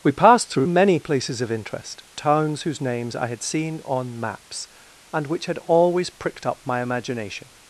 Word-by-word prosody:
We 150 - +5
passed 210 - +7
through 135 - +1
many 180 0 +5
places 135 -4 -2
of 120 -2 -3
interest; 110 -3 -8
towns 150 -1 +1
whose 155 -4 -4
names 120 -3 -4
I 125 - -3
had 120 -2 -8
seen 160 0 -3
on 125 -3 -4
maps, 110 -3 -8 0.4
and 155 -3 -3
which 170 +3 -4
had 170 -2 -4
always 175 +1 +4
pricked - - -8
up - - -3
my 125 -1 -1
imagination. 125 -4 -5
140 Hz, 180 wpm, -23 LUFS, 125-165 Hz, 0.4 s, passed